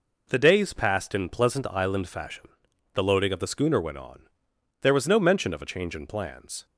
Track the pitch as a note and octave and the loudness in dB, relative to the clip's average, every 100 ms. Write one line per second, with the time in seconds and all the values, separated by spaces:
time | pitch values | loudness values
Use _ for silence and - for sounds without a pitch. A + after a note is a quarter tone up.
0 | _ _ _ C3 D3 G3+ G3 - G#2+ F#2+ | _ _ _ 4 6 6 0 -2 0 0
1 | - G2+ F2+ - A#2+ C3+ B2+ F#2 F#2+ G2 | -2 -4 -4 0 0 0 -4 -2 0 -2
2 | F2+ - D#2 - - _ _ _ _ - | -4 -10 -12 -14 -18 _ _ _ _ -2
3 | F#2+ G2 G2 F#2 G2 - D3 B2+ E2 C#2 | 2 2 2 -2 -6 -2 0 0 -2 -10
4 | B1+ C2 _ _ _ _ _ _ C3+ C#3 | -14 -20 _ _ _ _ _ _ 2 2
5 | C3+ A3 E3+ G3 G2+ D#2+ - F#2 F2 D#2+ | 4 4 4 2 0 -6 -8 -6 -6 -8
6 | C#2+ G#2 E2 B1 - - - | -8 -8 -8 -12 -14 -16 -16